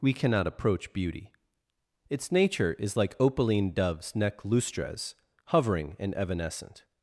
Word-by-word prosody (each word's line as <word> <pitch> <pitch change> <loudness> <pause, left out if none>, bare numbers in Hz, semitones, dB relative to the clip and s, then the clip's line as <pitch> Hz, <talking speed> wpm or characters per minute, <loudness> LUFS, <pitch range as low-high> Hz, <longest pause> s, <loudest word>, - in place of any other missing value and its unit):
We 135 -1 +4
cannot 120 -8 +2
approach - - -1
beauty. 90 -4 -5 0.8
Its 140 +2 -4
nature 185 - +4
is 105 +5 -4
like 105 +4 +1
opaline 110 -8 +3
doves' 90 -1 -1
neck 105 -1 0
lustres, 120 +4 -1 0.3
hovering 80 -9 +2
and 100 -1 -4
evanescent. 90 -5 -5
100 Hz, 130 wpm, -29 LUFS, 90-130 Hz, 0.8 s, We